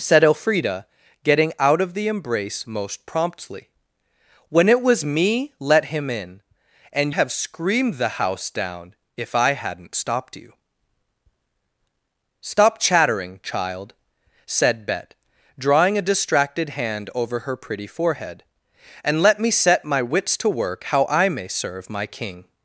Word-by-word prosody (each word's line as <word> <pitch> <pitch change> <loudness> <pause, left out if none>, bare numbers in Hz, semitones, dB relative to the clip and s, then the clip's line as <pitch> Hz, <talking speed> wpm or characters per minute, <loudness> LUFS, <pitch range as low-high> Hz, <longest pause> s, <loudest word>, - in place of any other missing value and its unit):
said 155 -1 +6
Elfrida 155 - +2 0.4
getting 155 +2 +4
out 145 +6 +4
of 185 -2 -2
the 210 +2 -3
embrace 120 - -4
most 100 -3 -7
promptly, 170 +2 -5 0.8
"when 170 +5 +5
it 240 +2 +6
was 245 - +3
me 205 - 0
let 155 +3 +4
him 150 -3 -5
in, 100 -5 -7 0.5
and 145 0 0
have 135 - 0
screamed 215 - -1
the 110 - -2
house 95 +1 -2
down, 90 +1 -7 0.2
if 120 0 -9
I 120 +3 +4
hadn't 90 -9 -9
stopped - - -3
you," - - -19 1.9
"Stop 220 +2 +3
chattering, 100 - +2
child," 95 +1 -6 0.5
said 110 -3 +1
Bet, - - -5 0.4
drawing 155 +10 +4
a - - -1
distracted 165 -5 +1
hand 105 -6 -5
over 120 -1 -3
her 130 +1 -6
pretty 105 0 -9
forehead, 165 +3 -4 0.6
"and 150 +2 +1
let 210 +2 +6
me 230 +1 +1
set 180 -6 +5
my 140 -3 0
wits 155 +11 0
to 220 - 0
work - - -3
how 140 -2 +2
I 175 +6 +4
may 95 - -6
serve 95 +2 -5
my 105 0 -4
King." 90 -8 -11
145 Hz, 145 wpm, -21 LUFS, 110-180 Hz, 1.9 s, said